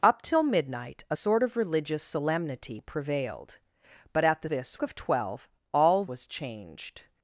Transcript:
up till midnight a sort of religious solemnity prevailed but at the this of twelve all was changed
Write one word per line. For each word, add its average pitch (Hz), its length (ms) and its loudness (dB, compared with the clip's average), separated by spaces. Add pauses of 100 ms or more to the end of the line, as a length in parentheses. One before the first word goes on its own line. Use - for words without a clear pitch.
up 220 200 6
till 320 180 4
midnight 139 720 0
a 151 40 2
sort 214 300 2
of 233 140 -2
religious 156 480 0
solemnity 147 760 -2
prevailed 139 760 -6 (540)
but 160 100 2
at 160 200 4
the 160 60 -6
this 147 360 -4
of 285 140 -4
twelve 117 560 -2 (240)
all 170 340 6
was 127 180 -8
changed 107 840 -12 (160)